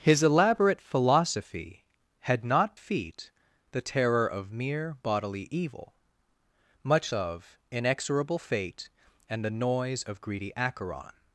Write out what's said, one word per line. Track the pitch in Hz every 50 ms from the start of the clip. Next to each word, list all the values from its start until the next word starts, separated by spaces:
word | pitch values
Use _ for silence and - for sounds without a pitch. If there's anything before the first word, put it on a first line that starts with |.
| -
His | 156 156 147 160
elaborate | 151 147 160 190 220 233 - 196 196 185 -
philosophy | _ - - 135 127 123 135 160 170 - - 107 - - - 87 85 85 95 _ _ _ _ _ _ _ _ _
had | - - 127 120 110
not | 120 127 156 202 220 _
feet | - - - 208 143 87 80 - - - - _ _ _ _ _ _ _ _
the | - 127
terror | - - - 139 127 120 120 117 113
of | - - 98 95 98
mere | 107 117 127 135 147 151 160 165 156 131 -
bodily | 117 107 104 104 101 98 98 95 -
evil; | - 175 180 151 - - - - _ _ _ _ _ _ _ _ _ _ _ _ _ _ _ _ _ _
much | _ 131 151 160 - -
of | 120 104 92 85 85 85 - - - _ _ _
"inexorable | - 120 120 123 135 - - - 143 143 147 147 170 170
fate, | - - 123 107 95 90 - - - - _ _ _ _ _ _ _ _
and | 113 113
the | 110 107
noise | 110 110 123 123 127 127 127 127 131 120 -
of | - 104 -
greedy | - 107 101 98 98 101 - -
Acheron." | 123 127 - - 98 90 78 67 - - _ _ _ _